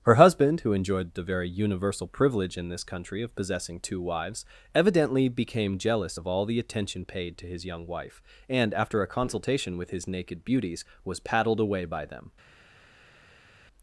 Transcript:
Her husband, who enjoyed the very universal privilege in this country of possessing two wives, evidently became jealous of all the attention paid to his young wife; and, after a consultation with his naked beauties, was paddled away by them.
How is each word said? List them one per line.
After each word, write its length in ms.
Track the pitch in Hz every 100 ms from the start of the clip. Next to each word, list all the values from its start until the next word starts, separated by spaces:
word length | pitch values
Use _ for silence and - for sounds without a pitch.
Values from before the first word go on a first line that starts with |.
Her 120 | -
husband, 460 | 120 180 170 143 165
who 120 | 117
enjoyed 400 | 98 92 95 87
the 80 | 95
very 260 | 90 92 90
universal 600 | 90 104 92 98 - 90
privilege 500 | - 135 117 90 90
in 120 | 87
this 140 | 87
country 380 | - 92 87 98
of 140 | 117
possessing 440 | - 95 90 - 87
two 220 | - 95
wives, 440 | 87 82 85 117 - - _
evidently 560 | 151 185 170 143 131 131
became 480 | 120 117 117 101 95
jealous 400 | 110 113 85
of 100 | -
all 200 | 87 92
the 140 | 104 117
attention 460 | - 110 101 92
paid 320 | 90 98 87 85
to 80 | 87
his 180 | 90
young 200 | 90 85
wife; 380 | 85 85 67 - - - -
and, 240 | 131 110
after 300 | 98 107 110
a 60 | 95
consultation 680 | - 123 107 - - - 87
with 140 | 90
his 160 | 92 95
naked 380 | 92 90 87
beauties, 400 | 90 131 95 85 - -
was 160 | 95 90
paddled 400 | - 113 110 110
away 240 | 107 95
by 220 | 87 80
them. 260 | 73 64 - _ - - - - - - - - - - - - - _